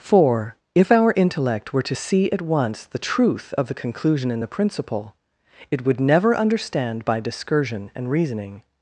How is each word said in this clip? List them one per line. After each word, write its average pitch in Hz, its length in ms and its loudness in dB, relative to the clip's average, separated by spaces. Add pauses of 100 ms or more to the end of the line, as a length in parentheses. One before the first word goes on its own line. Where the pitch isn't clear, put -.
For 120 560 4 (160)
if 185 180 4
our 226 240 6
intellect 139 580 0
were 135 100 0
to - 120 -4
see 190 380 0
at 185 100 -4
once 147 440 -2
the - 120 -10
truth - 600 0
of 139 100 -2
the 135 60 -8
conclusion 127 580 -2
in 117 80 -4
the 113 80 -6
principle, 117 680 -4 (560)
it 131 120 -4
would 127 160 2
never 170 360 4
understand 139 680 -2
by 113 160 0
discursion 113 760 -4
and 123 140 -6
reasoning. 113 520 -4 (200)